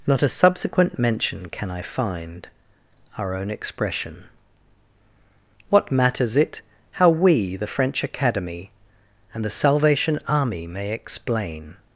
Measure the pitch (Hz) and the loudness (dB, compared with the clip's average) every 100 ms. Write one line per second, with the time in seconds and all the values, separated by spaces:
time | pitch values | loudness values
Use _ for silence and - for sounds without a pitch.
0 | - 135 135 - 180 180 - - 175 - | 2 2 2 4 4 4 -2 2 0 2
1 | 120 110 - 87 90 - 98 90 - - | 0 0 -4 -6 -12 -8 -6 -6 -6 -2
2 | 110 87 82 87 - _ _ _ _ _ | -2 -2 -8 -12 -16 _ _ _ _ _
3 | _ - 95 95 98 107 - - 101 - | _ -6 -4 -4 -4 -6 -8 -4 -4 -4
4 | - 76 - _ _ _ _ _ _ _ | -8 -14 -20 _ _ _ _ _ _ _
5 | _ _ _ _ _ _ _ 202 - 131 | _ _ _ _ _ _ _ 2 2 2
6 | 127 - 120 120 160 - _ _ _ - | 2 2 0 2 0 -4 _ _ _ 4
7 | 180 160 185 143 95 95 104 - 131 135 | 4 6 4 4 2 -4 -4 -2 -2 -2
8 | 143 - 135 107 90 85 92 _ _ _ | -6 0 0 0 -4 -8 -12 _ _ _
9 | _ _ _ 113 107 - 143 147 151 143 | _ _ _ -6 -2 2 4 4 4 2
10 | - 151 - 147 131 87 82 92 101 110 | 0 -2 0 0 0 -4 -6 -6 -6 -6
11 | - - - 113 95 78 78 87 _ | -6 -6 -2 -2 -2 -8 -14 -18 _